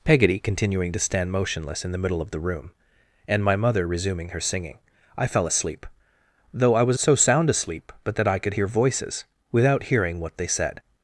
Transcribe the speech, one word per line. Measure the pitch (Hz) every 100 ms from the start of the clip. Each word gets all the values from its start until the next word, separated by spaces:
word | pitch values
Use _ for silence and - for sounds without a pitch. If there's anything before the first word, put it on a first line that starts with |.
Peggotty | - 151 95 95
continuing | - 98 104 95 90
to | 87
stand | - 95 90
motionless | 95 95 - 76 -
in | 92
the | 90
middle | 92 87
of | 78
the | 80
room, | 87 85 87 _ _ _ _ _ -
and | 104
my | 101
mother | 98 117 104
resuming | 85 85 98 90 85
her | 85
singing, | - 92 82 - _ _ _ -
I | 123
fell | 113
asleep, | 82 - 85 76 - _ _ _ _ _ _
though | - 123
I | 113
was | 123 123
so | -
sound | 135 - 135 165
asleep | - - 80 - -
but | -
that | 104 101
I | 95
could | 104
hear | 98 98
voices, | 110 131 - - - - _ _
without | 120 127 139
hearing | - 127 87 85
what | 82 -
they | 87
said. | - 82 - _ _